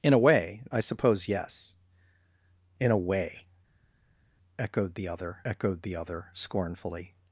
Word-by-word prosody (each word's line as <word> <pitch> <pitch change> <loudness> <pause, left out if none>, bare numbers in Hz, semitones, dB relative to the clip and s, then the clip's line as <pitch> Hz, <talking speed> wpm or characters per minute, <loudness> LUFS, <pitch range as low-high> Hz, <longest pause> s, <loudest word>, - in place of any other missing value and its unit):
"In 145 -1 +7
a 130 - +9
way, 125 -4 +5
I 120 - 0
suppose 110 -4 +4
yes." 100 -2 -2 1.0
"In 125 - +3
a 110 - +5
way!" 95 0 -2 1.1
echoed 100 -5 -2
the 95 -3 -6
other 85 0 -8
echoed 95 -5 -2
the 90 - -6
other, 85 +1 -8
scornfully. 90 -1 -2
95 Hz, 130 wpm, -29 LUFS, 90-105 Hz, 1.1 s, a